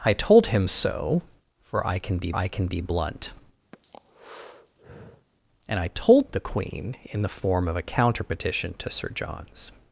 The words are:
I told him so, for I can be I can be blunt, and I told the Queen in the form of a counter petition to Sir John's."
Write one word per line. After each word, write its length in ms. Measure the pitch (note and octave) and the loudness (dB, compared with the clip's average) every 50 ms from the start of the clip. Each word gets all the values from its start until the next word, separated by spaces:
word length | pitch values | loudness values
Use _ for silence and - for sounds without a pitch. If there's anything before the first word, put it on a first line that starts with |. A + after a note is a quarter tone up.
| - | 2
I 100 | A2+ G2+ | 0 0
told 340 | - - - G#3 A#3 - | 0 4 8 8 8 8
him 200 | - - G#2 F#2+ | 6 0 2 4
so, 540 | F2+ - - - - - - - D2+ C#3 F3 - - _ _ _ _ _ _ _ | 6 6 6 6 4 0 -2 -2 0 0 -2 -2 -6 _ _ _ _ _ _ _
for 220 | _ - G#2 - | _ -6 -4 -2
I 140 | F#2 F#2 F#2 | -2 -4 -4
can 180 | - - F#2+ | -2 -2 -4
be 140 | F2+ F2+ E2+ E2+ | -2 -2 -4 -4
I 140 | F2 F#2 F#2+ | -2 -4 -4
can 180 | - - F#2+ | -2 -2 -2
be 140 | F2 F#2 E2+ | -2 -2 -4
blunt, 540 | E2+ E2+ E2+ F2 D#2 D2 - - - - - - - - _ _ _ _ - _ _ _ - - _ _ _ _ - - - - - - - - _ _ _ _ _ - - - - - - _ _ _ _ _ _ _ _ _ _ | -4 -2 -2 -2 -2 -4 -4 -6 -8 -8 -8 -16 -20 -20 _ _ _ _ -20 _ _ _ -20 -20 _ _ _ _ -20 -20 -18 -18 -18 -20 -20 -20 _ _ _ _ _ -20 -20 -20 -20 -20 -20 _ _ _ _ _ _ _ _ _ _
and 140 | - G#2+ F#2 | -6 -4 -4
I 80 | F2 F2 - | -4 -4 -4
told 400 | - - - A#3+ C#4+ C#4+ - - | 0 6 6 6 6 6 2 -6
the 60 | - | -6
Queen 560 | - - - G#2 - - - - - - B2+ - - - | -6 -4 -4 -4 -4 -4 -8 -8 -8 -10 -10 -12 -14 -8
in 120 | - G#2+ | -4 -2
the 60 | G2+ F#2 | -2 -4
form 400 | - - - G2 F#2 F2+ F2+ E2+ | -4 -4 0 0 2 2 0 0
of 80 | E2 | -2
a 60 | F2 | -4
counter 400 | - - - - A#2+ A#2+ A2+ - | -6 -2 0 2 2 2 2 0
petition 520 | G#2 - - - - - - - - E2+ - - | -4 -6 -6 -4 -4 -4 -4 -4 -6 -6 -8 -10
to 120 | - - | -4 -2
Sir 180 | - - - - | -2 -2 -2 -4
John's." 640 | - - - - - - - - - - - - - - _ _ | -6 -8 -8 -8 -10 -14 -14 -10 -6 -6 -6 -6 -8 -12 _ _